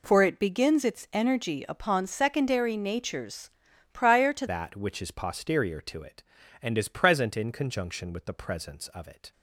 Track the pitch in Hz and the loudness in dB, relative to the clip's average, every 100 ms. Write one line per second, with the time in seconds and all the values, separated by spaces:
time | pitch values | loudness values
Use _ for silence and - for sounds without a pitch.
0 | - 196 190 160 202 185 277 311 247 - | 6 6 6 4 -2 2 4 4 2 -4
1 | - 214 233 254 190 143 - 156 - 190 | -4 0 2 0 -2 -6 -6 -8 0 0
2 | 185 - 285 294 269 247 240 214 202 233 | 0 0 0 2 2 2 0 -2 -2 -4
3 | - 147 107 - - _ _ _ _ - | -4 -8 -8 -14 -18 _ _ _ _ 2
4 | 240 240 269 285 262 170 - 101 101 - | 4 6 4 0 -4 -4 -6 -4 -4 -4
5 | 92 - 92 - - 160 101 76 - 82 | -10 -6 -6 -6 -2 0 0 -4 -10 -12
6 | 67 - _ _ - - 120 110 104 - | -14 -20 _ _ -20 -8 -2 0 -2 4
7 | 185 151 117 113 110 - 135 - 90 - | 6 6 2 -2 -6 -4 -4 -4 -6 -8
8 | 90 87 - 92 - 87 - 76 - 87 | -8 -8 -8 -10 -6 -6 -8 -14 -14 -14
9 | 82 - - _ | -16 -18 -20 _